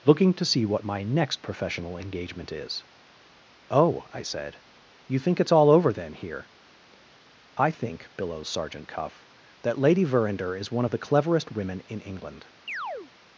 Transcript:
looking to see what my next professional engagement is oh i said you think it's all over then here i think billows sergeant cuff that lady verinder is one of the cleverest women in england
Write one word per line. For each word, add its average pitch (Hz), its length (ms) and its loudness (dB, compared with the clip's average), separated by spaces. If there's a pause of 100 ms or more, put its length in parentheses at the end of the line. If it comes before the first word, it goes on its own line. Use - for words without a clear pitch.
looking 175 300 6
to 175 120 -2
see 117 200 2
what 104 180 0
my 101 200 -4
next 131 400 -2
professional 90 520 -6
engagement 87 560 -10
is 76 340 -10 (840)
oh 139 420 2
i 131 120 -10
said - 340 -10 (480)
you 131 140 -2
think 180 200 0
it's 180 120 2
all 151 180 8
over 156 240 6
then 80 200 -10
here 76 360 -12 (1040)
i 139 140 2
think 110 480 -8
billows 82 320 -6
sergeant 78 380 -6
cuff - 400 -10 (340)
that 117 160 -2
lady 160 260 4
verinder 104 520 0
is 98 160 -8
one 120 140 0
of 120 80 0
the 117 120 -4
cleverest 147 480 2
women 95 380 -6
in 110 100 -8
england 90 480 -14 (920)